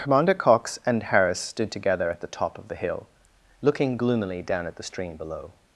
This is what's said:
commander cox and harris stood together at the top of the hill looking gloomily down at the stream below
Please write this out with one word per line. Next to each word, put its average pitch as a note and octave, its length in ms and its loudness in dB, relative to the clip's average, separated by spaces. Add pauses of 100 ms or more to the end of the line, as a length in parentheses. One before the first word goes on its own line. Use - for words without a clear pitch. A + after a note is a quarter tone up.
commander C#3+ 320 4
cox - 500 4
and A#2 200 0
harris F#2+ 360 2
stood - 320 -4
together F#2 380 -2
at E2+ 120 -6
the - 40 -8
top - 320 -6
of G2 120 -18
the F2 60 -8
hill E2+ 300 -6 (560)
looking C3+ 360 0
gloomily A2 440 0
down F2 240 -4
at E2 100 -8
the - 60 -16
stream F2 340 -10
below D#2+ 360 -10 (240)